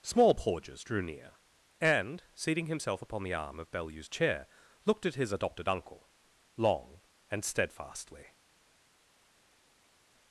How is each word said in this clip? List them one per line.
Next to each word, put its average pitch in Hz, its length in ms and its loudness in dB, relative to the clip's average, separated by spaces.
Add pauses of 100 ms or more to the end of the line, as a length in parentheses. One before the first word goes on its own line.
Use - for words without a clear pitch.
Small 226 300 8
Porges - 500 -2
drew 107 200 -2
near, 73 320 -8 (480)
and, 151 420 2 (100)
seating 160 340 -2
himself 151 340 -2
upon 104 220 -6
the 92 100 -2
arm 78 260 -4
of 82 120 -10
Bellew's 78 360 -6
chair, 92 400 0 (380)
looked 214 200 0
at 165 100 -2
his 123 180 0
adopted 90 340 -2
uncle, 92 400 -4 (480)
long, 98 460 2 (280)
and 104 140 -4
steadfastly. - 840 -4 (2000)